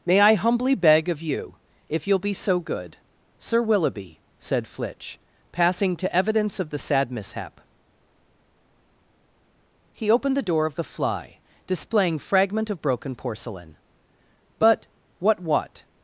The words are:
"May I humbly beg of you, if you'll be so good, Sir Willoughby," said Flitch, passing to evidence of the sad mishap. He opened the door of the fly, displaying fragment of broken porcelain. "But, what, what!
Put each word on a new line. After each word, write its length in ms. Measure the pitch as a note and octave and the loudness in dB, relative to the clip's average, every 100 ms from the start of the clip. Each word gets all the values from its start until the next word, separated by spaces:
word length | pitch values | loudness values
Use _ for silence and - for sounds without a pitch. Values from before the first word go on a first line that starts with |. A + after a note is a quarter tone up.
"May 140 | - F#3+ | 2 4
I 140 | G#3 | 6
humbly 400 | G#3+ G#3+ A#3+ B3+ | 4 2 0 0
beg 360 | A#3+ D#3+ D#3 D#3+ | 2 4 4 2
of 120 | D3+ | -4
you, 360 | D#3+ A#2 F#2 - _ _ _ | -2 -4 -4 -14 _ _ _
if 200 | D#3 G3 | -4 0
you'll 100 | F#3+ | 0
be 140 | G3+ | 0
so 260 | G3+ - F3+ | -4 0 -2
good, 380 | E3 G#2 F2+ - _ _ _ _ | -2 -6 -6 -14 _ _ _ _
Sir 240 | - A#3 | -2 0
Willoughby," 600 | A3 G#3 D#3 G#2 F#2+ - _ _ | 2 2 2 -2 -12 -16 _ _
said 280 | - B2+ A2+ | -2 -2 -2
Flitch, 520 | - A2 - - - _ _ _ | -6 -8 -8 -16 -16 _ _ _
passing 440 | - F3 F3+ F#3+ F3 | 0 0 2 -2 0
to 180 | F#3 | 0
evidence 440 | E3+ F#3+ G#3+ G#3 - | 0 0 0 -2 -4
of 100 | D#3 | -6
the 80 | D3 | -6
sad 320 | - C#3 B2+ | 0 0 0
mishap. 500 | A#2+ G2 A2+ F2 - _ _ _ _ _ _ _ _ _ _ _ _ _ _ _ _ _ _ _ _ _ _ _ | -4 -8 -8 -10 -14 _ _ _ _ _ _ _ _ _ _ _ _ _ _ _ _ _ _ _ _ _ _ _
He 160 | - G#3 | -6 0
opened 260 | A#3 C#4 | 2 2
the 60 | C4+ | 0
door 260 | - D#3+ D#3 | 0 0 0
of 100 | D3 | -4
the 80 | |
fly, 560 | D#3+ - B2+ G2 C2+ - _ _ - | -8 -4 -2 -2 -8 -20 _ _ -6
displaying 520 | F#3 - A3 F3+ D#3+ | -6 0 0 2 -2
fragment 500 | - F#3+ F#3+ G#3 A3 | 0 2 2 -2 -4
of 100 | F#3 | -4
broken 360 | D3 B2 C3+ B2 | -2 -2 -4 -6
porcelain. 600 | B2+ A2+ - F#2 E2 D#2+ _ _ _ _ _ _ _ _ | -6 -6 -10 -12 -14 -20 _ _ _ _ _ _ _ _
"But, 300 | A3+ A3 - _ _ _ | 4 4 -4 _ _ _
what, 220 | G3 G#3+ | 0 0
what! 440 | E3+ C#3+ D2 - _ _ | 0 0 0 -18 _ _